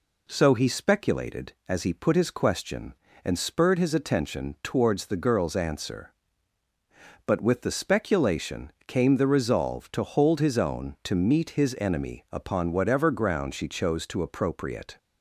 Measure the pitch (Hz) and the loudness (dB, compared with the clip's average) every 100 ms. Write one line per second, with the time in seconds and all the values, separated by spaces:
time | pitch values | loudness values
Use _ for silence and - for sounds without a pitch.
0 | _ _ _ - 143 113 127 - - 208 | _ _ _ 4 4 6 2 0 0 2
1 | - 71 62 62 65 _ - 92 95 85 | 2 -2 -4 -8 -12 _ -4 -2 -2 0
2 | - 165 170 - 120 87 - 64 55 - | 2 2 0 0 0 0 -6 -10 -10 -16
3 | _ - - 90 - - 175 185 175 160 | _ -10 -4 -2 -2 2 2 4 2 0
4 | - 104 73 - 69 71 - 135 117 98 | 0 -2 -2 -6 -8 -8 -4 2 2 2
5 | - 95 123 110 85 98 82 76 - 53 | -4 -2 0 0 0 -2 -2 -4 -10 -12
6 | - _ _ _ _ _ _ _ _ _ | -16 _ _ _ _ _ _ _ _ _
7 | - - - 107 107 123 98 - - 202 | -20 -12 -2 0 2 0 -2 -4 0 0
8 | - 202 120 80 - 60 67 _ - 127 | 2 2 2 0 -4 -10 -12 _ -6 2
9 | 127 131 135 139 113 104 65 62 - - | 4 4 4 2 2 0 0 -4 -8 -6
10 | 101 - 147 160 151 117 82 62 69 69 | -2 2 2 4 0 2 0 -2 -8 -10
11 | - 92 95 151 160 - 143 123 101 80 | -2 0 4 2 0 0 0 0 -2 -2
12 | 65 60 _ 85 - 95 85 87 95 135 | -4 -10 _ -10 -4 -2 0 0 2 2
13 | 165 135 107 80 69 - 78 - 90 82 | 2 0 0 0 -4 -6 -8 -2 -2 -2
14 | - 98 80 - 95 78 71 57 - - | -4 -6 -6 -2 -4 -2 -8 -8 -12 -20
15 | _ _ | _ _